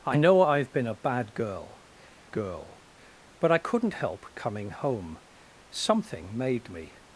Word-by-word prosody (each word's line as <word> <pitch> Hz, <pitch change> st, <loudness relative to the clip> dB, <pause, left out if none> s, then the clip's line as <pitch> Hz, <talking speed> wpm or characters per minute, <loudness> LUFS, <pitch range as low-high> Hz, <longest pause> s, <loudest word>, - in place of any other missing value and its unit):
I 135 Hz, +2 st, +2 dB
know 185 Hz, +5 st, +8 dB
I've 145 Hz, -7 st, +5 dB
been 130 Hz, -5 st, 0 dB
a 110 Hz, -, -4 dB
bad 125 Hz, 0 st, -2 dB
girl 105 Hz, -5 st, -7 dB, 0.4 s
girl, -, -, -8 dB, 0.5 s
but 165 Hz, 0 st, +4 dB
I 165 Hz, -, +8 dB
couldn't 230 Hz, +2 st, 0 dB
help -, -, -5 dB
coming 105 Hz, 0 st, -6 dB
home; 100 Hz, -, -4 dB, 0.5 s
something 115 Hz, -, -1 dB
made 125 Hz, -3 st, -2 dB
me." 80 Hz, -3 st, -13 dB
125 Hz, 145 wpm, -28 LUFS, 105-165 Hz, 0.5 s, know